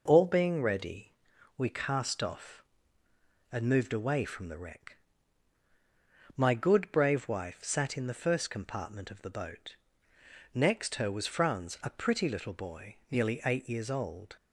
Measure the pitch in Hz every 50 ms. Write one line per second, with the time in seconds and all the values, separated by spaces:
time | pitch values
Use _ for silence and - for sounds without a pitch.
0 | _ - 147 165 190 180 185 180 175 175 170 156 127 110 98 95 - 85 85 101
1 | - _ _ _ _ _ _ _ - _ _ - 131 117 - - - - 139 135
2 | 123 - - - 117 87 85 - - - - - _ _ _ _ _ _ _ _
3 | _ _ _ _ _ _ _ _ _ _ - 120 113 120 131 135 117 - 117 110
4 | 107 131 147 143 107 - - - 95 82 78 78 87 82 80 - _ - - _
5 | _ _ _ _ _ _ _ _ _ _ _ _ _ _ _ _ _ _ _ _
6 | _ _ _ - - - - - 131 127 123 113 - 175 202 208 185 - - 156
7 | 143 143 143 131 - - 113 95 90 90 - - - - - 151 139 131 - 139
8 | 127 123 120 - - 170 170 160 - - - 110 95 - - 107 87 - 104 101
9 | 95 - 98 - - 98 98 107 90 82 - - _ - - _ _ _ _ _
10 | _ _ _ _ - - - - - - _ 123 135 180 226 - - - - -
11 | 113 101 98 104 - - - - 170 160 120 95 87 85 - - - - - -
12 | - - 226 - 196 147 107 87 - 110 90 - 95 90 80 80 78 104 - _
13 | _ _ 131 123 113 110 117 - - 131 123 131 - - 117 117 110 117 135 135
14 | 120 85 80 87 104 - - _ _ _